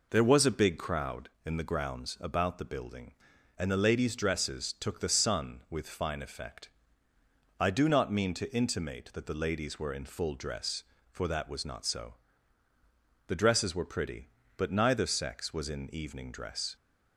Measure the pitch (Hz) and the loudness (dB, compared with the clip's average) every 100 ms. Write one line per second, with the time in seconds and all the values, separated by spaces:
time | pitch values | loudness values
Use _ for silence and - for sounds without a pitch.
0 | _ 107 117 143 139 104 101 78 - 82 | _ 4 8 8 6 6 4 4 -2 -2
1 | 67 62 64 _ 80 80 80 78 71 64 | -2 -8 -14 _ -4 -4 0 -2 -2 -6
2 | - - 85 85 90 - 73 69 62 62 | -10 -8 -2 0 0 -2 -8 -6 -8 -12
3 | 60 _ - _ _ - 95 95 107 120 | -16 _ -20 _ _ -4 2 4 6 6
4 | 123 - 101 90 - 65 - - 110 - | 2 2 0 2 -2 -4 -8 -4 -6 -4
5 | 95 - 117 95 65 62 - 80 - - | 0 2 4 2 -2 -12 -6 -6 -6 -4
6 | 80 71 65 - 57 - - _ _ _ | -4 -2 -8 -10 -12 -14 -20 _ _ _
7 | _ _ _ _ _ _ 95 95 151 147 | _ _ _ _ _ _ 2 4 6 6
8 | 107 104 95 85 101 117 120 98 76 62 | 4 2 0 -2 -2 0 0 0 -4 -6
9 | - - 73 76 80 80 73 - 73 69 | -10 -10 -6 -2 0 -2 -6 -6 -6 -6
10 | 69 - 82 69 71 57 - - - _ | -10 -4 -4 -2 -6 -6 -6 -6 -10 _
11 | _ - 87 78 67 71 71 58 - 60 | _ -4 -2 -2 -4 -8 -8 -6 -4 -6
12 | 57 - _ _ _ _ _ _ _ _ | -10 -16 _ _ _ _ _ _ _ _
13 | _ _ - 92 110 117 98 87 78 - | _ _ -4 4 6 6 0 -4 -4 -4
14 | 67 58 - _ _ - 90 98 120 123 | -4 -6 -14 _ _ -4 0 2 2 2
15 | 90 - 69 - - 80 73 71 69 80 | 0 -2 -4 -8 -8 -6 -6 -6 -8 -8
16 | 76 67 64 62 53 - - - _ _ | -8 -8 -12 -10 -10 -8 -8 -10 _ _
17 | _ | _